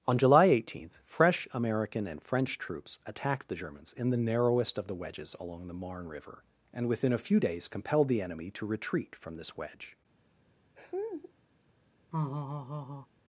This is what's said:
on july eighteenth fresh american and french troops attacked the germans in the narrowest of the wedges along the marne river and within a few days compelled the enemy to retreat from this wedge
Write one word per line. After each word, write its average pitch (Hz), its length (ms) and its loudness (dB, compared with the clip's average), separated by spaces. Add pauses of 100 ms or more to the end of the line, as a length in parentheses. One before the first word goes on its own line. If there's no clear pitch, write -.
on 127 100 4
july 135 280 10
eighteenth 117 580 0
fresh - 480 4
american 110 540 -2
and 76 160 -8
french 127 360 -2
troops - 460 -10
attacked 135 460 -4
the 85 100 -6
germans 73 320 -12
in 120 160 -2
the 123 80 2
narrowest 120 640 2
of 95 100 -6
the 98 60 -6
wedges 82 440 -10
along 87 300 -10
the 85 60 -10
marne 90 340 -8
river - 340 -14 (300)
and 120 160 -2
within 123 240 2
a 120 140 0
few 208 120 4
days 87 300 0
compelled 147 400 2
the 117 140 2
enemy 87 300 -8
to - 140 -8
retreat - 480 -4
from 82 200 -14
this 82 240 -12
wedge - 400 -12 (3250)